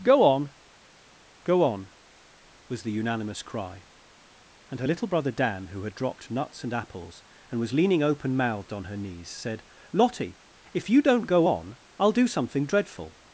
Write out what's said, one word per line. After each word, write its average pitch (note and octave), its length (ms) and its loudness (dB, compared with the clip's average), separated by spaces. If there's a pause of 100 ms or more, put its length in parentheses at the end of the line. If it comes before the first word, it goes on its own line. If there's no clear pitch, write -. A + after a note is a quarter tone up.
"Go B3+ 200 6
on, C#3+ 280 4 (920)
go F3+ 180 4
on," G2+ 300 0 (760)
was A#2+ 140 -8
the A2+ 100 -4
unanimous A2 520 -4
cry; F#2 420 -10 (840)
and C3 80 -8
her B2+ 80 -2
little E3+ 240 -2
brother C#3+ 220 0
Dan, G2+ 360 -2
who F#2+ 160 -10
had G#2 100 -8
dropped - 360 -6
nuts - 340 -6
and A#2+ 80 -6
apples G2+ 540 -10 (260)
and A#2 80 -4
was A2+ 140 -4
leaning E3+ 280 2
open C#3+ 320 0
mouthed A#2 380 -2
on G2+ 140 -8
her G2+ 100 -10
knees, F#2 340 -10
said, A2 320 -10 (300)
"Lottie, F#3+ 460 0 (340)
if - 160 -4
you B3 140 6
don't B3 240 4
go F3 220 4
on, G2+ 320 0 (200)
I'll G#3 140 4
do B3 160 4
something C#3 400 -2
dreadful." A2 520 -4 (160)